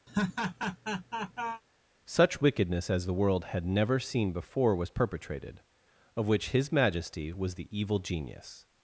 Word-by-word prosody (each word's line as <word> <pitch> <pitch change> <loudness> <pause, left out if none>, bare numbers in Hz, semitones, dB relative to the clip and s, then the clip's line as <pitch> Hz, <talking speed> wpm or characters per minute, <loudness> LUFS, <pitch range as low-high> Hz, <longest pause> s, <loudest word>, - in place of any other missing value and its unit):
Such 175 0 +5
wickedness 100 -11 +3
as 90 -1 +1
the 90 - 0
world 95 -2 +2
had 90 -3 -4
never 105 +8 +3
seen 120 -6 0
before 110 +6 +1
was 85 0 -3
perpetrated, - - -4 0.5
of 115 -2 0
which 105 -1 +2
his 135 +3 +2
Majesty 85 - +1
was 90 0 -4
the - - -10
evil 105 0 +1
genius. 85 -9 -8
100 Hz, 130 wpm, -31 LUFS, 90-120 Hz, 0.5 s, Such